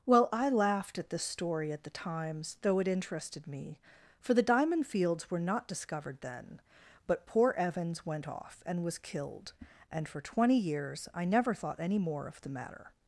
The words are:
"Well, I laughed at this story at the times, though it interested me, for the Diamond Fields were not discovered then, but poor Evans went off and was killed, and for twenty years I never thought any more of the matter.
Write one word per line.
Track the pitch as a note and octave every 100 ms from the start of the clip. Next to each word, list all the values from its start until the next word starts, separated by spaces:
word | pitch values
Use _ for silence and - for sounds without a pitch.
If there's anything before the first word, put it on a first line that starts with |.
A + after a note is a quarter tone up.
"Well, | - B3 A#3+
I | A3 C#4
laughed | A#3+ G3+ G3+ - -
at | -
this | E3+
story | - - F3 D#3+ D3+
at | D3+
the | -
times, | - F3 E3 D#3+ D#3 D3+ -
though | G#3 F#3+
it | F#3+
interested | F#3 - D#3+ - - D3+
me, | C#3 D3+ D3+ - - - _
for | -
the | A#3+
Diamond | A#3+ A#3+ D#4 E4+ C#4
Fields | G#3 F3 E3 -
were | F3
not | E3+ G#3 -
discovered | D#3 - D3+ C#3+ C3+
then, | B2+ B2 - - _ - - - -
but | F3
poor | - A3+ A#3+ -
Evans | F3+ F3 E3+ E3
went | E3 D#3 D3
off | - - -
and | - F3
was | E3+ -
killed, | - D#3+ C#3 - F#3+ - - - -
and | D#3+ D3+
for | D3
twenty | - - A#3+ C4
years | F3+ D3 C#3 C#3+ -
I | -
never | F3 A3 B3
thought | G3+ D#3+ -
any | E3+ G#3
more | E3+ D3 C#3
of | -
the | C3+
matter. | C3+ A#2+ - - _